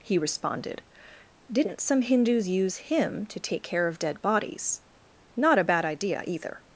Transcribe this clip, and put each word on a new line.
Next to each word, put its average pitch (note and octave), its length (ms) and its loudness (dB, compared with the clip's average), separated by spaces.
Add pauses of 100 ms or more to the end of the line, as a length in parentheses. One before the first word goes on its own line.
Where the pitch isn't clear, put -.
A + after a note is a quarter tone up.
he F#3+ 140 0
responded. - 640 -4 (680)
"Didn't D4 300 0
some C4+ 200 2
Hindus A#3+ 460 4
use F#3 300 0
him G#3 500 -2
to - 120 -12
take - 240 -4
care E3+ 240 0
of E3 120 -4
dead D3+ 220 -2
bodies? - 600 -2 (540)
Not C#4+ 240 6
a F3+ 40 4
bad E3+ 220 2
idea, D#3 400 -2
either." - 380 -6 (120)